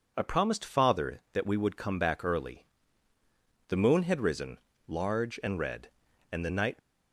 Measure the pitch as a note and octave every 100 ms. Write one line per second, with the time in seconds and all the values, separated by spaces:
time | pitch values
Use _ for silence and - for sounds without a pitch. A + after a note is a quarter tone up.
0 | _ - - D#3+ G#3 A3 - - C3 G2
1 | C#2 B1 _ G2+ G2+ G#2 G#2 - G#2 F#2
2 | E2+ D#2 F2+ E2+ B1 B1 _ _ _ _
3 | _ _ _ _ _ _ _ F#2 G#2+ E3+
4 | F3 E3 G2 D2 C2 B1 _ _ - E2
5 | F#2+ A2 A#2+ - G#2 F#2 C#2+ A#1+ - _
6 | _ _ _ E2+ E2+ F#2+ A2 - _ _
7 | _